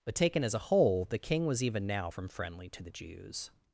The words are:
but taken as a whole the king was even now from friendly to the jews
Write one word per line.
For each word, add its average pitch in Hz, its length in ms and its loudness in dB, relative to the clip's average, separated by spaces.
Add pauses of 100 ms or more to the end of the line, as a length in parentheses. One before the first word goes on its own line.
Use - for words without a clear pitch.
but - 120 -6
taken 170 280 4
as 113 120 0
a - 140 -4
whole 104 360 6
the 110 140 -4
king 160 260 0
was 131 160 0
even 110 240 -2
now 98 240 -2
from 90 220 -8
friendly 87 400 -8
to - 120 -14
the 87 100 -12
jews 87 600 -12 (220)